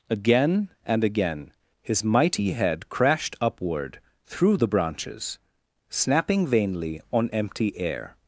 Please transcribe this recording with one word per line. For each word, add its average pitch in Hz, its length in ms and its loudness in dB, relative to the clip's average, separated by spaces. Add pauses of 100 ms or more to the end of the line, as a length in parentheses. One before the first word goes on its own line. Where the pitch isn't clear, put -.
Again 127 600 2 (160)
and 110 180 0
again 90 480 -2 (300)
his - 220 -2
mighty 156 480 2
head 92 380 -2
crashed - 520 0
upward 82 580 -4 (260)
through 196 320 2
the 123 120 2
branches, 95 720 -4 (520)
snapping 165 560 0
vainly 90 540 0 (100)
on 117 200 2
empty 107 460 -2
air. 71 400 -6 (120)